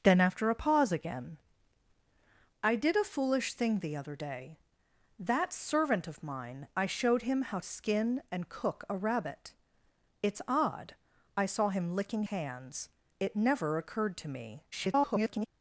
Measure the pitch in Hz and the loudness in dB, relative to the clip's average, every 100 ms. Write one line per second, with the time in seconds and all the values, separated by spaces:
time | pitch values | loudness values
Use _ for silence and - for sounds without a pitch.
0 | 202 185 185 - 220 233 302 302 254 170 | 8 8 6 4 0 0 2 4 4 0
1 | 160 127 123 160 _ _ _ _ _ _ | -4 -8 -10 -14 _ _ _ _ _ _
2 | _ _ _ _ _ _ 214 233 294 370 | _ _ _ _ _ _ 0 2 2 2
3 | 403 - 262 262 - - 233 208 160 147 | 0 -2 0 0 -2 -2 0 0 -2 -6
4 | 143 143 147 127 135 156 _ _ _ _ | -8 -8 -8 -8 -10 -20 _ _ _ _
5 | _ - 185 254 359 - - 302 311 208 | _ -8 0 0 0 -4 0 2 2 0
6 | 165 147 151 135 120 135 147 - 190 - | -2 -10 -8 -8 -8 -12 -6 -2 -2 0
7 | 240 240 233 269 254 185 - - - 208 | 2 2 2 -2 -2 -4 -6 -6 -2 0
8 | 226 254 - 180 170 - 208 - - 196 | 0 -2 -4 -6 -6 -4 -4 -4 -8 -4
9 | 214 240 151 - - _ _ _ _ _ | 0 -2 -4 -10 -18 _ _ _ _ _
10 | _ _ 202 202 - 269 269 - - - | _ _ -2 -2 0 2 2 0 -14 -20
11 | _ _ _ - 196 - 208 190 170 185 | _ _ _ -2 0 2 2 2 0 -2
12 | 196 214 214 196 143 127 127 - - _ | -2 -2 -2 -4 -4 -8 -10 -10 -12 _
13 | _ _ 190 208 226 269 156 156 160 - | _ _ -2 2 2 2 2 0 -2 -2
14 | 214 175 151 131 113 120 _ - 190 277 | -2 -2 -8 -8 -8 -14 _ -4 2 2
15 | 285 208 220 - 214 _ | 4 2 0 -2 -4 _